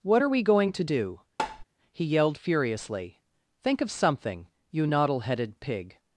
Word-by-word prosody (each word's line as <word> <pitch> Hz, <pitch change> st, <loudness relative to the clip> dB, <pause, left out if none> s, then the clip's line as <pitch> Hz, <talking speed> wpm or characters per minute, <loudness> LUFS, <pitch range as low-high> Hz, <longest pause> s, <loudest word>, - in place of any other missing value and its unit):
What 220 Hz, +6 st, +5 dB
are 280 Hz, -, +4 dB
we 260 Hz, -5 st, +2 dB
going 205 Hz, -2 st, +6 dB
to 180 Hz, -, -1 dB
do?" 115 Hz, -, -2 dB, 0.7 s
he 170 Hz, -, -4 dB
yelled 155 Hz, -1 st, +3 dB
furiously. 115 Hz, -, -2 dB, 0.4 s
"Think 270 Hz, +2 st, +1 dB
of 235 Hz, -, -1 dB
something, 110 Hz, -, 0 dB, 0.2 s
you 155 Hz, -1 st, +1 dB
noddle 145 Hz, -3 st, +2 dB
headed 120 Hz, -2 st, -3 dB
pig! 100 Hz, -8 st, -7 dB
145 Hz, 155 wpm, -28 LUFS, 115-185 Hz, 0.7 s, going